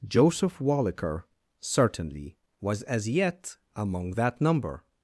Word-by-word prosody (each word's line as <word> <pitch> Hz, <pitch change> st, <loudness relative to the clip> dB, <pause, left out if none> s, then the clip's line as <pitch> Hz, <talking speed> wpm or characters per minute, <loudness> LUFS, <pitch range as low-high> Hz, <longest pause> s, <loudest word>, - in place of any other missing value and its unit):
Joseph 170 Hz, +3 st, +4 dB
Walliker 95 Hz, -, 0 dB, 0.4 s
certainly 75 Hz, -4 st, 0 dB, 0.2 s
was 100 Hz, +1 st, -2 dB
as 115 Hz, -4 st, -2 dB
yet 180 Hz, -, 0 dB, 0.2 s
among 90 Hz, -4 st, -4 dB
that 120 Hz, +5 st, 0 dB
number. 155 Hz, -3 st, +1 dB
115 Hz, 105 wpm, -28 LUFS, -, 0.4 s, Joseph